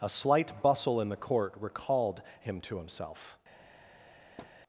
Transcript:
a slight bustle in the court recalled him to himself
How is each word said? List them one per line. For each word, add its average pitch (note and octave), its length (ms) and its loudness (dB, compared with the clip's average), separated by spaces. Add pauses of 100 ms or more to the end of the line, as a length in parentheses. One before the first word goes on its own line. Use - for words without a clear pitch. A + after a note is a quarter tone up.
a G#2 60 -2
slight D3+ 540 2
bustle C#3 400 4
in G#2 80 0
the G2+ 80 -4
court G#2+ 400 0
recalled G#2+ 680 -2 (180)
him F#2+ 200 -6
to G#2 160 -8
himself - 640 -12 (1300)